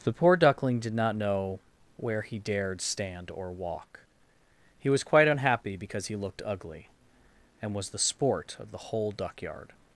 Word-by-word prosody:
The 115 - 0
poor 175 +9 +7
Duckling 140 -7 +5
did 115 -1 -5
not 115 -1 +1
know 100 -2 -2 0.4
where 110 -2 -3
he 110 +1 -9
dared 100 -3 -3
stand 90 -3 -4
or 90 +1 -9
walk; 90 -1 -9 0.8
he 140 - -1
was 140 0 +4
quite 155 0 +8
unhappy 130 -8 +2
because 100 0 -7
he 110 - -6
looked 100 -2 -7
ugly, 85 -6 -8 0.7
and 105 -2 -5
was 100 -2 -5
the - - -11
sport - - +1
of - - -15
the - - -11
whole 110 -1 -4
duck 100 - -8
yard. - - -11
105 Hz, 175 wpm, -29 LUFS, 95-115 Hz, 0.8 s, quite